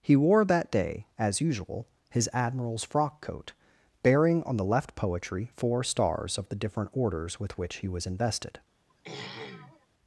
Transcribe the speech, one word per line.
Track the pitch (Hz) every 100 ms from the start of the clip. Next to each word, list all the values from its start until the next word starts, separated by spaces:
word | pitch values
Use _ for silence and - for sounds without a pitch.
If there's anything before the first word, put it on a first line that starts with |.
'He | -
wore | 143 151 214
that | 202 170 -
day, | 110 85 - - -
as | 107 98
usual, | 165 113 - 92 - _ _
his | 120 113
Admiral's | 123 120 127 120 113
frock | - 151 147 -
coat, | - 76 - _ _ _ _ _
bearing | 127 139 165 170
on | - 117
the |
left | 95 120 -
poetry | - 101 87 - 90 117 -
four | 120 120
stars | 131 - 95 80 104 -
of | 98
the |
different | 101 107 - 98
orders | 131 120 120 85 -
with | 101 -
which | 87 -
he | 95
was | 90 95
invested. | 92 117 - - - _ _ _ _ - - - - 214 175 147 320 _ _